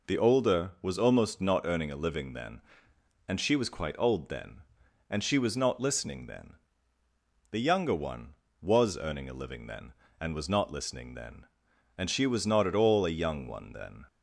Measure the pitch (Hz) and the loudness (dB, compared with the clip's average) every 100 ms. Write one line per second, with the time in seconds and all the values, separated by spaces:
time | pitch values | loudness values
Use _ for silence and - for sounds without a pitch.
0 | - 95 113 131 113 87 92 - 95 92 | -2 4 6 6 4 2 0 -6 -4 2
1 | 120 123 107 - 95 92 85 85 76 71 | 4 4 2 0 2 2 2 -2 -2 -4
2 | 82 76 67 62 57 57 _ - _ _ | -4 -4 -8 -10 -12 -14 _ -20 _ _
3 | _ _ - 95 - 143 113 - 78 - | _ _ -6 -4 0 0 0 -4 -6 2
4 | 120 98 69 65 - - - _ _ _ | 2 2 -2 -10 -10 -18 -20 _ _ _
5 | _ 101 - 143 117 117 127 - 135 135 | _ -4 2 2 2 2 0 2 -2 -2
6 | - 67 - - 50 85 _ _ _ _ | -4 -10 -12 -14 -16 -20 _ _ _ _
7 | _ _ _ _ _ 107 131 190 165 87 | _ _ _ _ _ -2 2 2 2 -2
8 | 69 60 62 - _ _ 90 117 113 82 | -2 -8 -14 -20 _ _ 2 4 4 0
9 | 78 71 65 65 65 64 57 53 58 - | -6 -6 -8 -10 -10 -12 -12 -14 -14 -20
10 | _ _ 82 76 76 101 - 71 - 64 | _ _ -6 -4 0 0 0 -6 -8 -10
11 | 62 62 58 - - _ _ _ _ - | -14 -14 -14 -16 -20 _ _ _ _ -6
12 | 90 - 135 117 104 107 95 101 110 107 | -2 0 2 2 4 4 4 4 6 6
13 | 87 80 82 73 62 52 50 - 50 52 | 4 0 0 -2 -8 -12 -12 -14 -14 -16
14 | - _ | -20 _